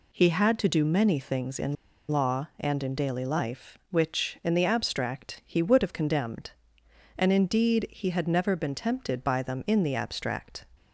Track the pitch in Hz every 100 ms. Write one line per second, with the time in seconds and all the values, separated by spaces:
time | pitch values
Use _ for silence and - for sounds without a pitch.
0 | _ - 175 165 214 226 180 156 151 180
1 | 220 147 - 131 127 135 139 147 _ _
2 | - 147 127 131 147 - 147 143 135 135
3 | 139 123 131 156 117 127 - - _ 170
4 | 160 - - - 160 170 180 233 - -
5 | 123 131 - - _ 165 170 254 185 -
6 | 151 151 117 - - _ _ _ _ -
7 | - - 185 196 185 220 233 226 - -
8 | 185 170 160 170 190 175 147 139 226 254
9 | - 127 135 131 131 131 - 214 160 123
10 | 110 - 123 110 - - - - _